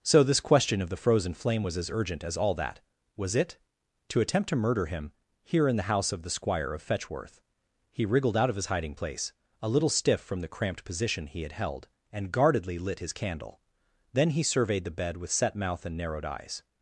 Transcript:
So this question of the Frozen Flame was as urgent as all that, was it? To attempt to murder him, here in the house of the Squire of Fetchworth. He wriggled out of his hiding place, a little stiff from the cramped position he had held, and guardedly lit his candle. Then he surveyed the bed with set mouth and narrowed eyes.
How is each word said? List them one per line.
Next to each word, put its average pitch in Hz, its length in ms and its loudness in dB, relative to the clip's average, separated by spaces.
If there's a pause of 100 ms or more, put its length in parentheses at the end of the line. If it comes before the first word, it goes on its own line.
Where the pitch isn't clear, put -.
So 147 200 8
this 135 160 4
question 123 420 4
of 90 80 -2
the 92 80 -4
Frozen 92 380 4
Flame 113 280 0
was 87 140 -2
as 85 140 -4
urgent 90 340 -2
as 85 140 -6
all 98 160 2
that, 73 260 -4 (380)
was 95 180 -2
it? 165 220 0 (500)
To 117 140 2
attempt - 260 0
to 165 80 0
murder 110 300 2
him, 76 260 -6 (320)
here 156 240 2
in 123 80 2
the 104 160 0
house 98 200 2
of 90 100 -6
the 87 80 -10
Squire 80 420 -2
of 78 100 -8
Fetchworth. - 600 -6 (480)
He 117 160 -2
wriggled 117 300 2
out 117 120 4
of 107 80 -2
his 98 100 -4
hiding 80 300 -4
place, 71 400 -8 (260)
a 110 100 -4
little 143 200 2
stiff - 320 2
from 92 200 -6
the 82 60 -6
cramped - 360 -4
position 90 420 -4
he 82 160 -10
had 78 120 -8
held, 80 340 -6 (240)
and 101 200 -6
guardedly 110 460 4
lit 90 220 -4
his 85 140 -8
candle. 80 460 -8 (540)
Then 151 180 4
he 151 120 0
surveyed 104 400 2
the 87 80 -6
bed 87 260 -4
with 87 140 -8
set - 240 0
mouth 92 300 -2
and 82 120 -6
narrowed 80 280 -4
eyes. - 360 -10 (200)